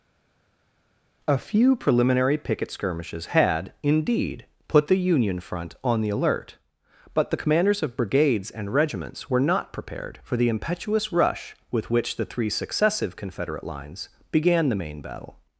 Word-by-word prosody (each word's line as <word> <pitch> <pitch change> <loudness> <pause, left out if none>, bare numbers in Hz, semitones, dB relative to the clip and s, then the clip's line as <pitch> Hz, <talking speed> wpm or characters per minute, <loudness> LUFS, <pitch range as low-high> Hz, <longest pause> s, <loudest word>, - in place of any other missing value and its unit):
A 145 -2 +4
few 240 - +4
preliminary 130 - +3
picket 130 -7 -4
skirmishes 85 -3 -5
had, 80 +4 +2
indeed, 155 +10 0 0.2
put 150 -1 +5
the 185 - +5
Union 130 - +2
front 85 -2 -8
on 120 -3 +2
the 105 - -1
alert, 105 - -1 0.6
but - - +1
the - - -1
commanders 175 +5 +2
of 125 -5 -3
brigades 120 -3 +2
and 105 +1 -7
regiments 150 0 -1
were 125 -2 +2
not 170 +8 +1
prepared - - -9
for 125 - -3
the 120 0 +3
impetuous 180 - -2
rush 170 - +1 0.2
with 115 -2 -2
which 120 0 0
the - - -1
three 115 -3 -3
successive 210 - 0
Confederate 95 -4 -7
lines 70 +1 -9 0.2
began 165 -1 +3
the 120 - +1
main 75 -6 -6
battle. - - -12
130 Hz, 150 wpm, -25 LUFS, 105-170 Hz, 0.6 s, put